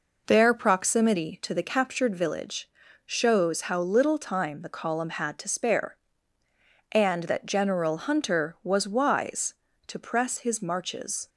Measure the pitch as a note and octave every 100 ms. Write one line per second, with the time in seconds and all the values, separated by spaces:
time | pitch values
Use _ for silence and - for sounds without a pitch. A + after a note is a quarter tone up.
0 | _ _ - G#3+ A#3 A#3 A3 F#3 - A3+
1 | A3+ F#3+ D#3 F#3 - F3 F3 C4 B3+ -
2 | B3+ F3 E3 D3+ - - - _ - -
3 | - - A#3+ G#3+ E3+ D#3 - F3+ F3+ G#3+
4 | D4 D4+ - F#3+ D#3 D3 E3 - E3 D#3+
5 | E3 - D3+ - - - A#3+ G3 - -
6 | _ _ _ _ _ _ _ _ _ A3
7 | G3 F3 E3 - A3 G3+ G3+ F#3 D#3+ D#3
8 | - D4+ - E3+ D3+ - F3+ G3 G3 A3
9 | C#4+ E3+ - - - _ _ _ - A3
10 | - A#3 B3 - A#3+ A3 E3+ F3+ - -
11 | - - -